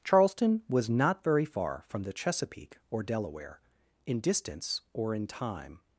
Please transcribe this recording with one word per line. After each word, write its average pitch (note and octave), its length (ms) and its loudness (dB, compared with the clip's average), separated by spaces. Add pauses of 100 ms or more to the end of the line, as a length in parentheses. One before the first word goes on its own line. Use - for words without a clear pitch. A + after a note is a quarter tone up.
Charleston A3 640 4
was B2 220 2
not C#3 340 2
very D#3 220 2
far E2 420 -4
from G2 160 -6
the F#2+ 100 -6
Chesapeake - 640 -6 (120)
or A2 140 -4
Delaware, E2+ 560 -6 (460)
in A#2+ 140 -2
distance - 640 -4 (120)
or A2 200 -2
in G#2+ 140 -2
time. D#2+ 540 -8 (160)